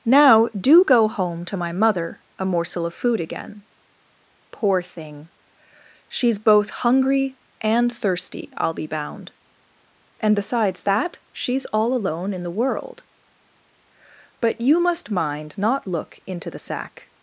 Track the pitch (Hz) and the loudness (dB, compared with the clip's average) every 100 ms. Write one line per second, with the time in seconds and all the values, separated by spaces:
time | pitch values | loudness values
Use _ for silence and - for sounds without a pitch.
0 | 233 269 294 220 226 196 226 330 381 247 | 4 6 6 6 4 0 6 6 8 4
1 | 220 220 180 170 170 185 170 175 220 190 | 4 0 -4 -4 -6 -4 -4 0 2 2
2 | 170 - _ - 190 170 170 180 170 - | -4 -10 _ -6 -2 -2 -2 -4 -6 -2
3 | 240 226 - - - 214 _ _ _ _ | -2 0 -4 -8 -10 -16 _ _ _ _
4 | _ _ _ _ _ - 202 185 175 - | _ _ _ _ _ -4 0 0 -2 -14
5 | 156 147 160 _ _ _ _ _ - _ | -12 -14 -16 _ _ _ _ _ -20 _
6 | _ - 240 214 220 208 208 - 240 262 | _ 0 0 2 4 4 2 -2 2 2
7 | 262 269 269 262 _ _ 214 226 240 233 | 2 0 -2 -8 _ _ 0 0 0 -2
8 | 202 175 - - - - 165 170 156 156 | -2 -2 -4 -8 -12 -4 -4 -4 -6 -6
9 | 147 147 180 _ _ _ _ _ _ _ | -8 -10 -14 _ _ _ _ _ _ _
10 | _ _ 214 202 202 240 208 180 - 202 | _ _ 0 0 0 0 0 -2 -2 0
11 | 339 - _ - - 262 - 214 226 254 | -2 -8 _ -8 -4 -2 0 0 0 0
12 | 190 160 190 190 175 180 262 208 - - | -2 -2 -4 -4 -4 -2 -2 -2 -6 -16
13 | _ _ _ _ _ _ _ _ _ _ | _ _ _ _ _ _ _ _ _ _
14 | - - - _ 233 - 240 339 349 339 | -20 -20 -20 _ -2 0 2 4 2 -2
15 | - 196 151 147 151 - 208 269 202 170 | -2 -2 -2 -4 -8 -2 0 0 -2 -4
16 | - - - 180 - 151 - 202 - - | -6 -14 -10 -8 -6 -6 -4 -4 -8 -16
17 | - _ | -20 _